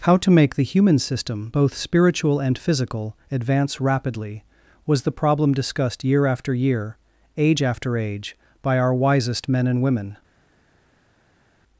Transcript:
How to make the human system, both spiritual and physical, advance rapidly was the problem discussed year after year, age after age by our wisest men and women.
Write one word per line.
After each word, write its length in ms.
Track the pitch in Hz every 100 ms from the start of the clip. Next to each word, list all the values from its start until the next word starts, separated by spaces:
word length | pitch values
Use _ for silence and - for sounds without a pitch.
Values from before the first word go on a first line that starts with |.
How 120 | - 180
to 140 | -
make 240 | 175 143
the 80 | -
human 340 | 131 190 202 -
system, 520 | - 127 - 107 110
both 280 | 143 139 -
spiritual 640 | - 170 180 - 156 147
and 180 | 135 123
physical, 580 | - 147 120 113 110 - _
advance 480 | 135 117 135 139 -
rapidly 640 | 135 135 135 113 107 104 _ _ _ _ -
was 160 | 143
the 80 | 151
problem 420 | - 151 147 147
discussed 500 | 135 127 - 127 -
year 220 | 131 143
after 300 | 139 123 -
year, 420 | 123 135 120 107 - _ _ _ -
age 240 | 151 160
after 340 | 131 117 131
age 400 | 117 107 101 104 - _ _
by 160 | 135 131
our 160 | 127
wisest 520 | 127 135 139 120 120 -
men 200 | 127 127
and 120 | 123
women. 380 | 135 120 98 104 _ _ _ _ _ _ _ _ _ _ _ _ _ _ _